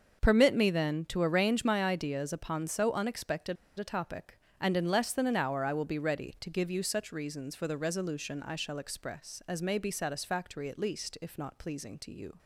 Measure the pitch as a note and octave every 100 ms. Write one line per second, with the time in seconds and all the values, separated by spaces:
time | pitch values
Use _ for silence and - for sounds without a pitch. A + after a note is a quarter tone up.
0 | _ _ - A3 C4+ - G#3 E3 D3+ D3+
1 | D#3+ F3 E3 F3+ G3+ A#3 A#3 G#3 F#3+ F3+
2 | D3 C#3 C#3+ E3+ - D#3 D#3+ - A3 G3+
3 | A3 A#3 - D#3+ - F3+ _ - G3+ G3
4 | E3+ - - - _ _ F#3 F3+ F3 G3+
5 | A#3+ - B3+ A3+ C3+ C#3 C3+ D3 D3+ D3+
6 | D3+ C#3+ B2+ - F3+ F3+ F3 F#3 F#3+ G#3+
7 | - D#3+ D3 D3 C3+ - D#3+ D3+ D#3 F3+
8 | F3+ D3 - D3 - D#3 - C#3+ - -
9 | C3 - - - - F3 F3+ G#3 G3+ -
10 | D#3 C#3 - F3+ F3+ - C#3+ C#3 G#3 -
11 | - - E3 - C#3 - E3+ C#3+ A2+ B2+
12 | - - F#2+ -